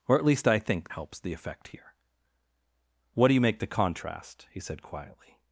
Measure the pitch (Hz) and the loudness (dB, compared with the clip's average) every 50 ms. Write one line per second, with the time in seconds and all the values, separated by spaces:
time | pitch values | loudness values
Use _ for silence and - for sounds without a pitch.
0 | _ - 127 147 147 151 143 135 - 123 110 107 - - 104 85 - - - - | _ 2 2 4 4 2 2 4 4 2 2 2 0 -2 -4 -4 -4 -10 -12 -12
1 | 78 _ - - - 90 80 73 - 85 69 _ _ - - - - - _ _ | -12 _ -14 -12 -8 -8 -10 -8 -10 -12 -14 _ _ -20 -20 -20 -20 -20 _ _
2 | _ _ _ _ _ _ _ _ _ _ _ _ _ _ _ _ _ _ _ _ | _ _ _ _ _ _ _ _ _ _ _ _ _ _ _ _ _ _ _ _
3 | _ _ _ 117 123 131 139 131 120 113 101 - 95 - - - 101 90 82 - | _ _ _ 4 4 6 6 4 4 2 0 -2 -8 -6 0 0 0 0 0 -6
4 | - 82 82 80 - - - _ - _ _ - - - - - - - - 73 | -10 -12 -12 -12 -16 -18 -20 _ -20 _ _ -12 -10 -10 -12 -12 -12 -16 -14 -14
5 | 73 - - _ - _ _ _ _ _ | -14 -16 -20 _ -20 _ _ _ _ _